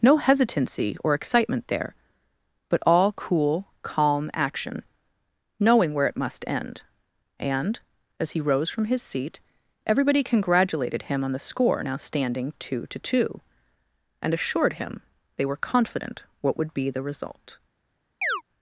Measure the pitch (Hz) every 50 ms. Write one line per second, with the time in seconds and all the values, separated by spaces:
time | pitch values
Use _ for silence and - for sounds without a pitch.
0 | 220 247 311 294 - - 277 269 262 - - 151 131 - - - 117 104 - -
1 | - 151 147 143 - - - 240 - - 131 120 - - - 82 - - - _
2 | _ _ _ _ _ _ _ _ _ _ _ _ _ _ 175 - - 165 170 175
3 | 190 208 202 - - - 180 160 147 147 151 180 196 _ _ _ - - - -
4 | 151 147 143 147 151 - - - 147 135 - - - - - - - _ _ _
5 | _ _ _ _ _ _ _ _ _ _ _ _ 202 220 240 233 185 151 151 143
6 | 139 - - 127 135 123 - - - - 143 123 - - - - - _ _ _
7 | _ _ _ _ _ _ _ _ - 139 135 135 143 190 233 - _ _ _ _
8 | _ _ _ _ 156 - - 165 147 147 135 135 156 - - - 220 208 247 247
9 | - - - 135 131 147 - - _ _ _ _ _ _ _ _ _ - 214 254
10 | 277 277 277 285 262 - 247 214 196 180 175 180 190 185 - 147 131 - - -
11 | - - 143 135 135 135 131 139 - - - - 254 220 - - - 135 131 135
12 | - - - 147 135 123 120 131 123 143 - _ - - 135 117 80 - - -
13 | - - - 254 196 - - - _ _ _ _ _ _ _ _ _ _ _ _
14 | _ _ _ _ - 165 165 165 - - - 330 311 180 - - - - - -
15 | _ _ _ _ _ _ _ - 139 139 143 - - - - 247 233 - - -
16 | - - - - - _ _ _ - 139 - - 156 156 _ 143 131 135 127 131
17 | 135 143 143 - - - - _ _ - - _ _ _ _ _ _ _ _ _
18 | _ _ _ _ 640 - - - _ _ _ _